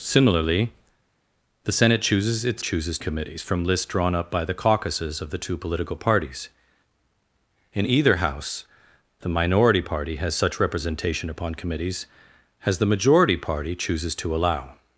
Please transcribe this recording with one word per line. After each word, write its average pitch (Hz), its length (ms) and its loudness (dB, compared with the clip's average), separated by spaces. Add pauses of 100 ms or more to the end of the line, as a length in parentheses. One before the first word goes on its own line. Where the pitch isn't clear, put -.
Similarly, 95 680 2 (920)
the 104 80 -2
Senate 113 280 4
chooses 110 420 0
its 120 200 -4
chooses 82 400 -4
committees 78 440 -6
from 87 200 -2
lists 90 220 0
drawn 90 300 0
up 85 160 -2
by 85 120 0
the 85 120 -4
caucuses 82 680 0
of 76 80 -8
the 90 80 -6
two 87 220 -6
political 85 380 -4
parties. 87 520 -2 (1300)
In 101 100 0
either 123 340 4
house, 73 460 -4 (580)
the 92 80 -6
minority 92 540 4
party 78 340 -6
has 82 200 -4
such - 240 -2
representation 82 680 -2
upon 82 280 -6
committees 85 500 -6 (580)
as 98 140 2
the 104 80 2
majority 113 500 4
party 78 380 -4
chooses 82 400 -4
to 80 200 -4
allow. 80 440 -2 (180)